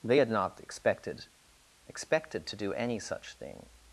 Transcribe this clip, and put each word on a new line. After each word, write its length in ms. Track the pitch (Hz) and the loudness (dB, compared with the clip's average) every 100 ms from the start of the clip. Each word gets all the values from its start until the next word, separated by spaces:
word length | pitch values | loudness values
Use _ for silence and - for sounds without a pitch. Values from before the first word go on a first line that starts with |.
They 160 | 113 139 | 6 6
had 120 | 120 | 6
not 320 | 110 92 - | 4 2 -2
expected 640 | - - 113 95 - 69 - _ _ - _ _ | -16 0 0 0 -4 -10 -14 _ _ -20 _ _
expected 600 | - - - 156 156 95 76 | -16 -14 0 0 0 -6 -6
to 80 | |
do 180 | 101 101 | -4 -4
any 280 | - 120 113 | -2 -2 -4
such 320 | - - - | -4 -8 -10
thing. 360 | - 64 - - - - | -14 -14 -14 -20 -20 -20